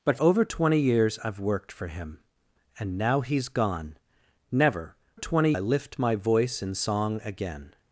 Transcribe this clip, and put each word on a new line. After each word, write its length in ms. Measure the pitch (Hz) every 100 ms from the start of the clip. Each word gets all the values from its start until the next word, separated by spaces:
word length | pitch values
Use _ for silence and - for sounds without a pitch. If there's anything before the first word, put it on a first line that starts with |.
But 140 | - 135
over 240 | 160 196
twenty 380 | 220 - 160 156
years 380 | 135 117 110 -
I've 160 | 113 98
worked 320 | 101 98 -
for 180 | - 87
him, 300 | 82 80 78 _ _ _ _ _ -
and 180 | 104 92
now 240 | 113 139
he's 280 | 127 143 127
gone, 480 | - 107 82 78 76 _ _ _ _ _
never 460 | 127 147 92 82 _ _
twenty 380 | - - 165 156
I 80 | 113
lift 400 | 98 135 - -
my 160 | 120
voice 480 | 110 104 113 127 -
in 100 | 95
song 480 | 95 - 104 107 107
again!" 500 | 113 95 95 73 76 _ _